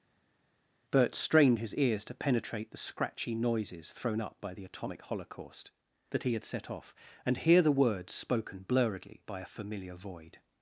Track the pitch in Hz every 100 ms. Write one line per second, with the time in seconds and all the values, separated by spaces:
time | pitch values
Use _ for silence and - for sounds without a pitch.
0 | _ _ _ _ _ _ _ _ _ 135
1 | 123 - - 156 139 113 110 113 131 107
2 | - 135 139 120 - 110 110 - - -
3 | 135 - - 113 120 117 104 85 80 -
4 | 120 110 110 - 92 95 92 - 82 87
5 | - 104 87 - 76 - - _ _ _
6 | _ 123 127 113 - 120 - 95 - -
7 | - - - 127 160 175 156 139 127 98
8 | 90 - - 117 - 98 95 127 117 95
9 | - - - 95 92 - 104 104 92 90
10 | 98 87 82 - _ _